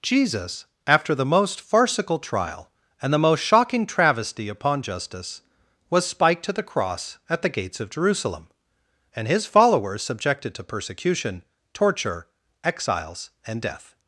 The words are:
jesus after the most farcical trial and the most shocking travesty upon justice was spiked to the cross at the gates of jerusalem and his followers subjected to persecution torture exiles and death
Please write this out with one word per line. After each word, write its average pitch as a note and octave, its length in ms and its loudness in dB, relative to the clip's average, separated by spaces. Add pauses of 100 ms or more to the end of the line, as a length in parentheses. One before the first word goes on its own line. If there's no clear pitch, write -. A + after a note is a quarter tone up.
jesus D#3 640 -2 (220)
after D3+ 260 4
the C3 120 0
most F3+ 360 0
farcical G#3+ 580 0
trial F2 520 -6 (300)
and C3+ 120 0
the D3+ 60 2
most D#3 220 4
shocking A#3 440 4
travesty A#2 600 0
upon C#3 340 -2
justice F#2 600 -10 (480)
was F3 180 2
spiked E3+ 380 2
to G3+ 80 -4
the - 100 -4
cross - 540 -4 (120)
at E3 120 -2
the F#3+ 80 0
gates F#2+ 300 -6
of G#2 100 -6
jerusalem C3+ 580 -2 (680)
and A2+ 120 -4
his G3+ 180 2
followers C#3 560 4
subjected B2+ 540 -4
to - 80 -12
persecution G#2 800 -4 (300)
torture - 540 0 (360)
exiles F2 680 -4 (140)
and A2+ 160 -6
death - 360 -8 (140)